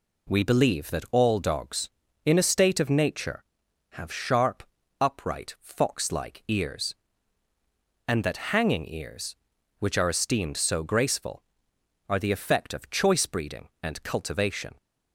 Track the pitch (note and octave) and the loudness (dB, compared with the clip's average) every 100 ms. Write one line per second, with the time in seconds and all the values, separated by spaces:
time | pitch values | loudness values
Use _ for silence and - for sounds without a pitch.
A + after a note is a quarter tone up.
0 | _ _ - G2 G2 B2 C3+ D#2 D2+ E2 | _ _ 0 0 4 6 6 2 -4 -6
1 | - B2 B2 A2 F2 D2 A#1 - - _ | 0 4 4 4 0 -2 -4 -8 -10 _
2 | _ _ D3+ E3+ F3 - F#3+ F3+ C#3+ C#3+ | _ _ 2 2 2 4 4 4 0 2
3 | D3+ - - - _ _ _ _ _ - | 2 -2 -8 -10 _ _ _ _ _ -12
4 | E2+ - - B2 B2 - - _ _ _ | -10 -8 0 2 2 -2 -20 _ _ _
5 | C3+ - - C#2 - - - - C#3+ - | 0 0 -6 -6 -10 -18 -20 -2 -2 0
6 | - D#2 B1 - - G#2+ D2+ - - - | -4 -4 -6 -12 -2 0 -2 -4 -10 -10
7 | _ _ _ _ _ _ _ _ _ _ | _ _ _ _ _ _ _ _ _ _
8 | - A#2 F#2 - - G#3 A3+ G2 D#2 D#2+ | -2 0 0 -4 -2 0 2 0 -4 -10
9 | B1 A#1+ - - _ _ _ _ G2+ - | -10 -12 -14 -14 _ _ _ _ -2 2
10 | F2+ E2 - A#2+ E2 C#2 - E2+ D#2+ G#2+ | 2 0 0 0 -2 -2 -2 -2 0 0
11 | C3+ - - G1+ _ _ _ _ _ _ | 0 -2 -6 -12 _ _ _ _ _ _
12 | - G2 G2+ G2 - C#3+ - D#2+ - - | -4 -2 0 -2 2 0 0 -12 -6 2
13 | G3 F#3 - F2+ D2 A#1+ - _ D#2+ D2+ | 2 2 0 -4 -6 -12 -16 _ -8 -8
14 | - A2 - F#2+ G2+ - - - _ _ | -4 -4 -2 0 0 -2 -12 -16 _ _
15 | _ | _